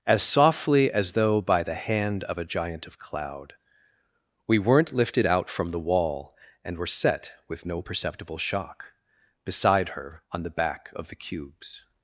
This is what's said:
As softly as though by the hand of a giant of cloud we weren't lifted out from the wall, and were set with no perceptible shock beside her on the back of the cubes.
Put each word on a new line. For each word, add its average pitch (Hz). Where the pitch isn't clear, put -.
As 110
softly 143
as 101
though 107
by 90
the 82
hand 104
of 87
a 85
giant 85
of -
cloud 71
we 113
weren't 131
lifted 120
out 90
from 85
the 85
wall, 82
and 87
were 87
set -
with -
no 85
perceptible 87
shock -
beside 95
her 71
on 87
the 85
back 80
of -
the -
cubes. -